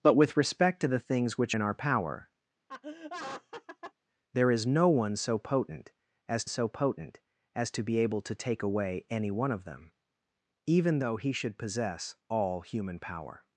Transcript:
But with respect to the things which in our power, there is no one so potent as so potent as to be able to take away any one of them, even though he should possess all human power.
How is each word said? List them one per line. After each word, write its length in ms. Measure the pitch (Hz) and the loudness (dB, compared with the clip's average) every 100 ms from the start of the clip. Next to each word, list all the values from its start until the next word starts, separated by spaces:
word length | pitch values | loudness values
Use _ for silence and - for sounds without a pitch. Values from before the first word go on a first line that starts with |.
But 120 | 151 | 8
with 220 | 127 147 - | 8 6 4
respect 420 | 139 - 180 180 | 0 4 2 4
to 60 | 143 | 0
the 120 | 127 | 0
things 380 | - 127 120 107 | 0 0 2 0
which 180 | 120 | 0
in 100 | 110 | 2
our 120 | 104 | 0
power, 540 | 104 143 123 82 64 - _ _ _ _ 262 294 320 320 349 269 269 _ - - - - _ _ _ _ | 0 0 0 0 -6 -12 _ _ _ _ -16 -14 -14 -12 -10 -8 -10 _ -18 -16 -16 -18 _ _ _ _
there 180 | 127 123 | 2 2
is 140 | 117 113 | 2 2
no 240 | 147 180 | 4 4
one 260 | 143 107 104 | 4 2 -2
so 220 | - 113 | -2 -2
potent 540 | - 135 104 78 - _ _ _ - | 0 -2 -2 -10 -14 _ _ _ -6
as 160 | 113 - | -6 -4
so 220 | - 113 | -4 -4
potent 520 | - 139 95 80 - _ _ _ | 0 -2 -2 -12 -16 _ _ _
as 160 | - 120 | -6 -4
to 120 | - | -4
be 160 | 110 113 | -2 0
able 220 | 113 107 | 2 0
to 140 | - | -4
take 280 | 110 127 113 | -8 -4 -2
away 420 | 101 104 98 92 - | 0 0 -2 -4 -4
any 220 | 113 107 | -4 -2
one 200 | 101 135 | -2 -2
of 140 | 104 | -4
them, 260 | 92 67 82 _ _ _ _ _ _ _ | -8 -16 -18 _ _ _ _ _ _ _
even 340 | - 175 170 151 | 2 2 4 0
though 180 | 123 110 | 0 -2
he 160 | 139 | -2
should 240 | 131 120 101 | -2 -6 -6
possess 580 | 110 107 107 87 - - _ | -6 -2 -4 -4 -12 -14 _
all 320 | 113 98 90 | -2 0 -4
human 380 | 90 113 95 85 | -6 -6 -6 -8
power. 460 | - 85 71 - _ | -10 -10 -12 -16 _